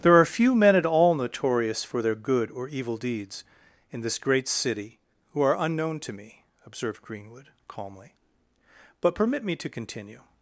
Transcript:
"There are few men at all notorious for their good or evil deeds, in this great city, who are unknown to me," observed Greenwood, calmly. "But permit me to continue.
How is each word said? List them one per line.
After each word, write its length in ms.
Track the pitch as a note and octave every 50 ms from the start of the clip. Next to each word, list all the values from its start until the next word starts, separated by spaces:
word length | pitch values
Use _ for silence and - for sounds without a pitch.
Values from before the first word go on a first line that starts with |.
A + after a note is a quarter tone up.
"There 140 | - F3 F3
are 100 | E3+ E3
few 300 | - - - A#3 B3+ C4
men 200 | A3+ G#3 G3+ F#3+
at 100 | F3+ D#3+
all 280 | E3 E3 D#3 E3+ F3 E3+
notorious 720 | D3 B2 A#2+ - - - C3+ B2 A#2+ A#2 A2 G#2+ - -
for 180 | - - B2
their 140 | A2+ A2+ A2
good 360 | G#2+ G#2+ C3 C3 B2 A2+ A2
or 200 | - B2+ B2+ C#3+
evil 260 | D3+ C3 B2+ A#2+ A#2
deeds, 480 | A2 A#2+ B2 A#2+ G#2+ G2+ G2 - - - _ _ _ _ _ _ _ _ _
in 80 | - A#2+
this 180 | A2+ A2+ - -
great 300 | - C3+ C3 C3+ C3 -
city, 500 | - - - C3 A2 G#2+ G2+ A2+ _ _ _ _ _ _ _ _
who 100 | _ D3
are 160 | C#3+ C3+ D#3 G3
unknown 420 | E3+ D#3+ D#3+ D#3 D#3+ D#3+ D#3+ D3+
to 120 | - - G#2+
me," 320 | G2 G#2 G#2+ - _ _ _ _ _ _
observed 360 | A2+ G2+ - B2+ A2+ G#2 -
Greenwood, 480 | _ - A2 G#2 G#2 A2 A#2 C3 C#3 _ _ _ _ -
calmly. 460 | - - G2+ G2 G2 F#2+ G#2+ D3 _ _ _ _ _ _ _ _ _ _ _ _ _ - - _ _ _
"But 160 | - F3 F3
permit 280 | - G#3+ A#3 C#4 C#4+ A#3+
me 120 | G3 E3
to 120 | - - D3
continue. 540 | - B2 A2+ - - A2+ G2+ G2+ A2+ B2+ - _ _ _